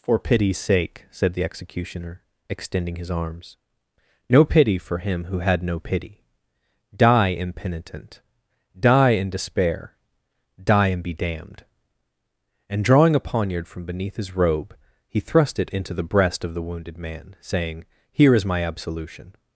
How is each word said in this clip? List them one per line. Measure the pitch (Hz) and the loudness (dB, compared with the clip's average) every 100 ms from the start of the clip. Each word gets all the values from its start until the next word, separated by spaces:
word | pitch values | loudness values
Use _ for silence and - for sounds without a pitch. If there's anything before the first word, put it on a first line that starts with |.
"For | - 113 | 0 -2
pity's | - 117 101 90 | 2 2 2 -2
sake," | - 95 85 - _ | 0 0 0 -10 _
said | - 92 | -2 -2
the | 90 | 0
executioner, | 87 - 90 - 87 90 85 90 _ _ _ | -6 -6 -10 -10 -8 -10 -12 -14 _ _ _
extending | - - 95 87 | -12 -6 -4 -4
his | 85 87 | -8 -6
arms. | 85 82 85 - - _ _ _ _ _ _ _ | -4 -4 -8 -16 -20 _ _ _ _ _ _ _
"No | 127 | 6
pity | 156 160 123 92 | 6 4 4 2
for | - 87 | -4 -6
him | 98 87 | -2 -4
who | 85 92 | -4 -2
had | 90 90 | 2 2
no | 87 85 | 0 -4
pity! | - 92 - - _ _ _ _ _ _ _ | -4 -4 -6 -20 _ _ _ _ _ _ _
Die, | 98 117 120 98 | 2 4 6 2
impenitent, | 87 90 - 92 85 - - - - _ _ _ _ _ 92 | 0 -6 -6 -8 -8 -10 -16 -16 -20 _ _ _ _ _ 0
die | 123 135 131 | 4 6 4
in | 107 98 | 2 -2
despair, | 92 - - 87 80 82 _ _ _ _ _ _ - | -6 -6 0 0 -2 -10 _ _ _ _ _ _ -6
die | 95 104 98 | 0 2 2
and | 90 | 0
be | 87 | -6
damned!" | 80 87 80 - - _ _ _ _ _ _ _ _ _ _ _ | -6 -6 -6 -14 -20 _ _ _ _ _ _ _ _ _ _ _
And | 104 | -2
drawing | 104 135 165 | 4 6 6
a | 147 | 2
poniard | - 117 98 87 85 | 0 -2 -2 -4 -6
from | 90 | -12
beneath | 87 90 98 | -8 -6 -6
his | - 95 | -6 -6
robe | 92 87 78 - - _ _ _ | 0 2 2 -4 -18 _ _ _
he | 107 | -4
thrust | - 165 147 - | 2 2 2 -2
it | 92 | -4
into | 98 87 | -4 -4
the | 87 85 | -6 0
breast | 101 90 - | 2 2 -2
of | 87 | -6
the | 82 | -6
wounded | 85 85 82 82 | -8 -8 -12 -10
man, | 82 80 85 - | -10 -10 -14 -20
saying, | - 92 82 80 - _ _ | -6 -4 -4 -8 -16 _ _
"Here | - 143 | 4 6
is | 117 | 6
my | 98 90 | 2 -2
absolution!" | 85 82 - 82 80 - - _ _ | -2 -6 -8 -8 -10 -14 -20 _ _